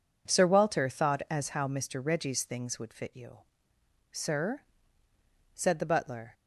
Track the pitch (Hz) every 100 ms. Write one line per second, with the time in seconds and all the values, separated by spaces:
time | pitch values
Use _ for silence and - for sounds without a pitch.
0 | _ _ - - 180 190 214 - 131 -
1 | 151 143 - 156 135 151 139 139 - 135
2 | 135 165 139 123 - 123 123 - 113 -
3 | 127 127 117 107 _ _ _ _ _ _
4 | _ - - 147 175 277 _ _ _ _
5 | _ _ _ _ _ - 185 160 165 165
6 | - 117 113 _